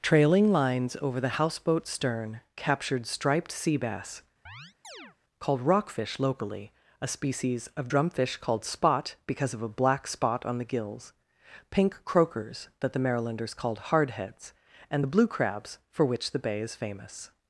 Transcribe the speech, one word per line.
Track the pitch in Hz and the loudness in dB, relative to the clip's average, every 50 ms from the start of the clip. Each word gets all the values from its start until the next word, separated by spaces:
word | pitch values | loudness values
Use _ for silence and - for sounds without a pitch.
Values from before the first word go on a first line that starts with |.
Trailing | - - 165 151 147 151 175 196 208 214 | 4 6 6 8 8 8 8 6 6 6
lines | 196 156 135 127 127 127 123 123 - - | 6 4 4 4 2 2 0 -2 -4 -2
over | 147 139 123 131 | -2 -2 0 0
the | 123 123 - | -2 -2 2
houseboat | - 156 160 - - _ 170 160 160 - | 2 0 0 0 -2 _ 2 0 2 0
stern | - - - - 127 117 113 110 110 110 113 _ _ _ | -6 -6 -2 -2 -2 -2 -2 -4 -6 -8 -12 _ _ _
captured | - - 156 143 - - - 139 127 117 | -6 0 0 0 0 0 -2 -2 -2 -2
striped | - - - - 143 139 165 170 - | -6 -8 -2 2 2 2 2 0 -4
sea | - - - 165 151 | -10 -2 0 0 0
bass, | 131 123 113 101 95 - - - - _ _ _ _ _ - 960 - - - _ _ _ - 587 415 302 208 _ _ _ _ _ _ | 2 0 -2 -4 -6 -8 -12 -14 -16 _ _ _ _ _ -18 -18 -16 -18 -20 _ _ _ -18 -18 -16 -18 -20 _ _ _ _ _ _
called | - - 139 123 | -2 -2 0 0
"rockfish" | 120 151 185 208 208 - - - 110 - - - | 2 2 2 2 0 -4 -8 -6 -6 -6 -4 -2
locally, | 135 135 131 - 117 101 101 98 104 98 _ _ _ _ _ _ | -2 -2 0 -2 -6 -8 -8 -10 -12 -16 _ _ _ _ _ _
a | 139 | -8
species | 135 - - - 139 127 - - 127 123 117 - - _ | -8 -6 -4 -4 -4 -2 -2 -2 -2 -2 -2 -6 -8 _
of | - 131 | -8 -6
drumfish | 123 143 139 151 175 - - 127 - - - | 0 2 2 2 2 2 0 0 0 -2 -6
called | - - 117 107 - | -2 -2 -2 0 -2
"spot" | - - - - 160 139 135 - - - _ _ | -8 -2 2 4 4 4 4 -2 -6 -14 _ _
because | - 139 - 143 123 | -6 -2 -2 -2 -4
of | - 110 | -2 -4
a | 113 113 | -6 -8
black | 104 - 127 131 135 135 - | -2 2 4 4 4 2 -2
spot | - - - 143 117 117 123 - | -10 -4 0 0 0 0 0 -2
on | - 123 | -4 -4
the | 120 123 | -4 -4
gills, | 113 - 120 107 104 107 120 - - _ _ _ _ _ _ _ - - - _ _ | -2 -4 -4 -4 -4 -10 -12 -14 -20 _ _ _ _ _ _ _ -20 -20 -20 _ _
pink | - 202 190 196 - - _ | 2 2 2 2 0 -4 _
croakers | - - 180 165 165 - 110 107 113 - - - - _ _ | 2 4 4 4 4 0 -8 -8 -8 -12 -16 -16 -18 _ _
that | - 127 | -4 -2
the | - 131 | 0 0
Marylanders | 131 127 123 120 117 117 113 110 113 110 | 0 2 0 0 -2 -4 -4 -6 -6 -8
called | - - - 120 110 - - - | -8 -4 -4 -4 -4 -4 -2 2
"hardheads," | 160 160 151 127 117 - 95 - - _ - - _ _ _ _ _ - - _ | 2 2 2 2 -2 -8 -8 -8 -10 _ -20 -20 _ _ _ _ _ -20 -10 _
and | 151 143 | -2 -2
the | 143 135 | 0 4
blue | 143 202 240 | 4 4 4
crabs | 214 - - 131 101 101 104 - - - _ _ _ | 4 2 0 0 0 0 -4 -10 -12 -18 _ _ _
for | _ - 156 | _ 2 2
which | 127 123 117 - - | 2 2 -2 -4 -4
the | - 139 | -4 -4
bay | - 113 104 104 | -2 -2 -2 -2
is | 110 113 - | -4 -6 -6
famous. | - 120 104 101 98 - 101 - - - - _ _ _ | -6 -6 -6 -6 -10 -12 -16 -14 -16 -16 -18 _ _ _